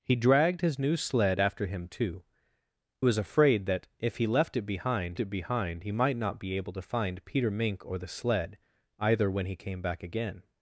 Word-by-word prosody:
He 125 - +3
dragged 140 +9 +5
his 165 -6 +1
new 145 +5 +2
sled 100 - +2
after 100 +1 +2
him, 90 -2 -6
too; 90 -2 -4 0.8
was 120 -4 +4
afraid 110 - +4
that 95 -1 -1
if 120 0 -2
he 115 -2 +1
left 135 +6 +2
it 115 -5 -1
behind 100 -3 -2
it 115 -5 -2
behind 95 -3 -3
he 105 0 -5
might 125 +3 +2
not 110 -4 -3
be 95 0 -4
able 95 0 -5
to 95 -1 -7
find 95 -4 -3
Peter 125 -6 0
Mink 105 -2 -2
or 95 - -5
the 90 0 -10
sled, 105 -5 -2 0.4
either 105 -2 +3
when 95 -1 -2
he 95 -2 -5
came 95 +1 -8
back 90 +1 -3
again. 105 +3 -5
105 Hz, 205 wpm, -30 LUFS, 95-120 Hz, 0.8 s, dragged